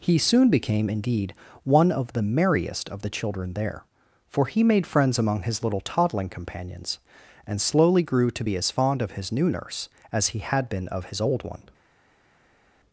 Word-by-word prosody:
He 175 -2 +3
soon 245 - +6
became, 105 - +1
indeed, 105 -2 -3 0.3
one 155 +6 +6
of 130 -3 -4
the 115 - -1
merriest 160 - 0
of 100 0 -11
the 105 - -3
children 95 -4 -5
there, 105 +1 -5 0.4
for 140 -2 0
he 220 - +1
made 210 -6 +4
friends 135 -5 +3
among 105 -3 0
his 115 -1 -3
little 105 -4 -2
toddling 105 - 0
companions, 90 0 -8 0.5
and 105 -1 -5
slowly 170 - +5
grew 125 -6 +1
to 115 0 -6
be 105 -3 -2
as 90 - +1
fond 130 0 +1
of 105 - -3
his 100 0 -7
new 165 +10 +2
nurse - - -6 0.2
as 105 -2 +3
he 110 - -6
had 135 +3 -2
been 95 -3 -5
of 95 -1 -6
his 95 +2 -6
old 110 - 0
one. - - -13
115 Hz, 185 wpm, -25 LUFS, 100-140 Hz, 0.5 s, soon